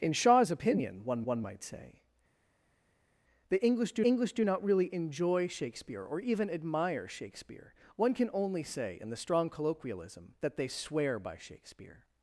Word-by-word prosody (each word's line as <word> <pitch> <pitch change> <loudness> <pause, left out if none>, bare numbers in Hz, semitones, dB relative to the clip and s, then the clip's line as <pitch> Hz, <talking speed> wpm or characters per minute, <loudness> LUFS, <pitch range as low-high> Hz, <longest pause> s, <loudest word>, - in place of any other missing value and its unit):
In 160 - +1
Shaw's 245 +7 +8
opinion 115 - 0
(one 125 -2 -2
one 120 -2 -1
might 100 -4 -9
say) 60 - -14 1.5
the 190 +4 +2
English 235 -2 +3
do 230 0 +1
English 245 -3 +3
do 230 -2 +2
not 190 -1 +1
really 195 -3 +3
enjoy 175 +2 0
Shakespeare 115 - -8
or 150 +10 -6
even 225 -4 0
admire 165 +1 -2
Shakespeare; - - -13 0.2
one 240 +3 +4
can 245 -1 +1
only 190 -4 -2
say, 90 -9 -6
in 110 - -11
the 115 - -7
strong 165 +5 +1
colloquialism, 125 - -6
that 150 -3 -3
they 135 -3 -3
swear 145 -2 -2
by - - -10
Shakespeare. - - -19
165 Hz, 160 wpm, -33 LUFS, 130-200 Hz, 1.5 s, Shaw's